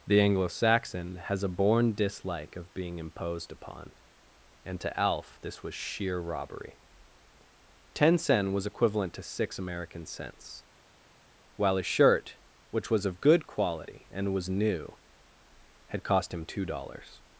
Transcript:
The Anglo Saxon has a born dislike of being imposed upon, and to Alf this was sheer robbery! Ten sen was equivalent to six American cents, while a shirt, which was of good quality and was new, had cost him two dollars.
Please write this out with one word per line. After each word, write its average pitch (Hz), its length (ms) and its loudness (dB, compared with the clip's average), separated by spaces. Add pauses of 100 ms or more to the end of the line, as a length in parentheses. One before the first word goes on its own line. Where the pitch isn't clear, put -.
The 104 120 8
Anglo 101 280 6
Saxon 92 680 0
has 95 260 -2
a 98 40 0
born 104 460 4
dislike 95 600 -4
of 85 180 -12
being 87 240 -6
imposed 85 540 -6
upon, - 400 -14 (760)
and 92 160 -6
to - 180 -4
Alf 92 420 -2
this - 200 -10
was 82 140 -8
sheer 92 440 -4
robbery! 82 580 -8 (1160)
Ten 165 240 6
sen 104 340 2
was 98 140 -2
equivalent 104 480 0
to 92 100 -12
six - 360 -6
American 87 460 -8
cents, - 580 -14 (920)
while 95 220 2
a 92 40 0
shirt, - 560 4 (320)
which 110 200 -4
was 101 160 2
of 92 160 -2
good 160 280 4
quality 85 640 -4
and 98 220 -2
was 92 160 -2
new, 95 480 -2 (920)
had 98 160 -6
cost - 300 0
him 82 120 -6
two 95 200 -4
dollars. - 560 -10 (180)